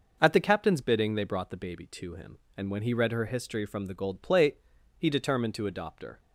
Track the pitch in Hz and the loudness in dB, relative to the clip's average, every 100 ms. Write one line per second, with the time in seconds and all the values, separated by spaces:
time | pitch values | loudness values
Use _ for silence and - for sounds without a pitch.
0 | _ _ 160 185 185 208 214 165 - 113 | _ _ 4 4 4 2 4 2 2 2
1 | 107 107 98 98 92 92 92 85 85 - | 2 0 -2 -4 -6 -10 -10 -10 -14 -12
2 | 90 90 - - _ - 98 101 120 117 | -12 -12 -14 -18 _ -8 -4 -2 0 2
3 | 113 117 110 123 - 113 101 107 98 92 | 2 0 -2 -4 -4 -6 -4 -6 -6 -4
4 | 98 95 - 180 147 - _ _ _ _ | -6 -6 2 4 4 2 _ _ _ _
5 | 165 139 - 131 113 107 101 90 80 _ | 0 0 0 0 0 -2 -4 -4 -10 _
6 | 60 - _ | -16 -16 _